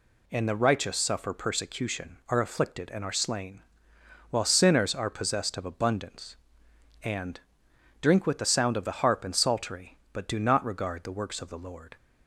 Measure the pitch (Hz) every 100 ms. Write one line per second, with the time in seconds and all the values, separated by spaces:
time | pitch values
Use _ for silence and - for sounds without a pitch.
0 | _ _ _ 120 110 107 123 139 101 -
1 | - 101 101 90 113 - 95 - 123 -
2 | 82 90 - 123 113 - 147 - 90 107
3 | 98 - - 110 95 101 _ _ _ -
4 | - - - 120 104 - 185 147 98 135
5 | 110 - 101 104 - - 92 87 117 107
6 | 90 - - - _ - - _ - -
7 | 117 101 90 - _ _ _ _ _ _
8 | 143 190 170 139 110 - 123 107 95 -
9 | 131 113 95 90 135 113 - 90 92 -
10 | _ - 95 110 110 135 120 95 92 85
11 | 95 98 101 - 87 87 90 87 82 -
12 | _ _